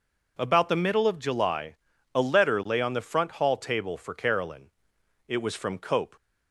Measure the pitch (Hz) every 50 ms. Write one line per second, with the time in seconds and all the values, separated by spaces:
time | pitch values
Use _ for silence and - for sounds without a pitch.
0 | _ _ _ _ _ _ _ - 127 123 - 170 175 - 175 170 175 185 202 220
1 | 220 214 190 160 123 139 127 120 107 90 82 76 76 80 76 _ _ _ _ _
2 | _ _ _ 127 131 127 147 202 196 151 113 104 95 101 117 120 123 123 127 120
3 | - - - 160 170 165 - - 147 139 131 120 - - 123 110 98 95 87 -
4 | - - 90 - - 120 113 98 90 82 76 67 67 69 _ _ _ _ _ _
5 | _ _ _ _ _ - 123 120 113 110 - - - 104 95 92 - - 147 117
6 | 82 - - _ _ _ _ _ _ _